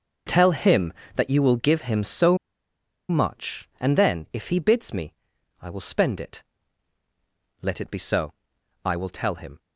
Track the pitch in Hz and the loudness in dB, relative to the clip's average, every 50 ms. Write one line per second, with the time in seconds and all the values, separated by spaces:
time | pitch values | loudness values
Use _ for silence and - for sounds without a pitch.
0 | _ _ _ _ _ - - 180 180 185 160 - - 208 156 104 90 80 - - | _ _ _ _ _ 0 2 4 4 4 4 2 4 4 4 4 2 -2 -8 -12
1 | - - - - - - 135 143 139 131 123 120 - 143 160 156 - 120 110 107 | -20 -8 -4 -4 0 2 2 4 4 4 2 4 4 2 2 2 0 -2 -2 0
2 | 104 - - - 165 170 180 185 _ _ _ _ _ _ _ _ _ _ _ _ | 0 -2 0 2 4 4 4 2 _ _ _ _ _ _ _ _ _ _ _ _
3 | _ - 175 151 117 80 - _ - - - - - _ _ _ - 135 143 165 | _ -2 0 0 0 0 -2 _ -12 -12 -12 -12 -16 _ _ _ 0 0 2 4
4 | 202 147 92 82 78 _ - 113 - - 175 180 156 - 226 233 - - - 95 | 2 2 2 -2 -8 _ -10 -10 -4 -2 -4 0 2 2 2 2 0 -4 -4 -4
5 | 78 78 _ _ _ _ _ _ _ _ _ _ - 90 87 98 - - - - | -8 -8 _ _ _ _ _ _ _ _ _ _ -14 -10 -10 -8 -8 -6 0 0
6 | 190 139 104 87 78 _ - - _ _ _ _ _ _ _ _ _ _ _ _ | 0 0 0 -4 -8 _ -14 -20 _ _ _ _ _ _ _ _ _ _ _ _
7 | _ _ _ _ _ _ _ _ _ _ _ _ - 95 87 - 101 - - 95 | _ _ _ _ _ _ _ _ _ _ _ _ -4 -4 -4 -4 -8 -8 -6 -6
8 | - - 110 92 78 76 _ _ _ _ _ _ _ _ _ _ _ 98 87 87 | -2 0 0 0 0 -4 _ _ _ _ _ _ _ _ _ _ _ -4 -2 -2
9 | 92 90 - - - 107 87 82 - 71 71 - _ _ _ | -4 -8 -8 -4 -4 -4 -4 -4 -10 -16 -16 -18 _ _ _